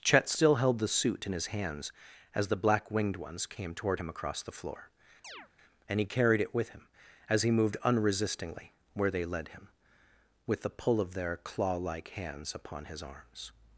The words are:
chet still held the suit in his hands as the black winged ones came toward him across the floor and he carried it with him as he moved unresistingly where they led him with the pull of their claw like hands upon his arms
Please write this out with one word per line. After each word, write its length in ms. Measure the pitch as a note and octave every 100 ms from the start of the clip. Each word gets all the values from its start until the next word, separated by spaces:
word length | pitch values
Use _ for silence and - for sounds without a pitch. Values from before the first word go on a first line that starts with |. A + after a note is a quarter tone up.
chet 260 | - C#3 -
still 280 | - D#3+
held 240 | C3 C3 A#2
the 80 | G#2+
suit 400 | - B2 - G2+
in 60 |
his 140 | F2+ -
hands 440 | G#2 F#2 D2 - - - - -
as 140 | G#2+ G2
the 80 |
black 340 | G2+ G#2+ G#2+ -
winged 280 | A2 G#2 F#2
ones 280 | D2+ E2+
came 300 | - - F2
toward 260 | E2+ G#2 F#2
him 120 | E2+
across 340 | - D2 -
the 80 | -
floor 400 | - D2+ - - _ _ - - - - _ _ _ -
and 100 | G2+
he 80 | G2+
carried 360 | B2+ A#2 A2
it 120 | F#2+
with 160 | A#2+ A2
him 180 | - - _ - - -
as 140 | A2
he 80 | A2+
moved 240 | A2+ A2 G2
unresistingly 880 | B2 A#2+ G#2+ G2 G#2+ - E2+ E2+ - _ _
where 180 | G2+ G2
they 120 | F#2
led 260 | E2+ E2+ D#2
him 180 | - - _ _ _ _ _ _ _ -
with 140 | G#2
the 100 | -
pull 300 | - - A2+
of 140 | F2+
their 240 | F#2 F2 F2
claw 380 | - - G2 F2+
like 320 | F2+ E2 -
hands 460 | - E2 C#2+ D2+
upon 320 | - - D2 -
his 160 | D#2
arms 500 | C#2+ D2 - - - _ -